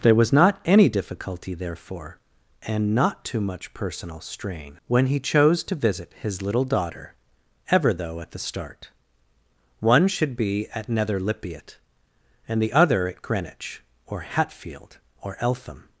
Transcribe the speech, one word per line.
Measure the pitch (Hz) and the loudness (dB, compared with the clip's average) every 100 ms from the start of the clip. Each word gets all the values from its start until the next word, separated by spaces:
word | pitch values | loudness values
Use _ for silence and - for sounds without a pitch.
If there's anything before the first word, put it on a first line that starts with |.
There | 120 | 6
was | 110 113 | 6 6
not | 139 180 - | 6 4 2
any | - 208 165 | 4 6 6
difficulty | 98 - 92 - 90 - | 4 -4 -10 -8 -8 -8
therefore, | 85 90 85 - 78 76 - _ _ _ _ | -8 -8 -8 -10 -12 -12 -18 _ _ _ _
and | - 107 104 | -4 -2 2
not | 110 180 - | 2 0 -2
too | - 117 | -6 -4
much | 101 90 - | -4 -6 -12
personal | - 95 - 85 80 | -8 -8 -6 -10 -12
strain, | - - 101 82 71 73 - | -14 -10 -8 -8 -12 -18 0
when | 123 131 | 2 2
he | 139 | 0
chose | - 151 147 170 | 2 4 4 4
to | - | -2
visit | 160 117 92 87 - | 0 0 0 -8 -6
his | 110 92 | -6 -4
little | 95 117 | -2 0
daughter | 131 113 87 - - _ _ _ _ _ - | 0 0 -2 -8 -18 _ _ _ _ _ 0
ever | 185 147 | 2 2
though | 87 82 82 | 0 -4 -6
at | 82 | -10
the | - | -10
start | - 98 78 - - _ _ _ _ _ _ _ _ _ | -8 -8 -10 -14 -20 _ _ _ _ _ _ _ _ _
one | 110 127 190 | 4 4 4
should | - 147 | 0 -4
be | 123 104 101 107 | -2 -2 -2 -4
at | 113 107 | -8 -4
Nether | 113 107 98 | -2 0 -2
Lypiat | 95 110 95 76 - - _ _ _ _ _ _ - | -2 -4 -8 -12 -16 -20 _ _ _ _ _ _ -4
and | 113 | -2
the | 110 | 2
other | 135 170 104 90 | 4 4 2 0
at | - | -6
Greenwich | - 107 87 - - - _ _ | -4 -4 -4 -12 -14 -14 _ _
or | - 95 | -10 -10
Hatfield | - - 151 - 85 69 - - _ _ | -4 -4 -4 -6 -14 -14 -18 -20 _ _
or | 101 - | -10 -2
Eltham. | 120 127 - 69 - _ | -2 -2 -8 -16 -20 _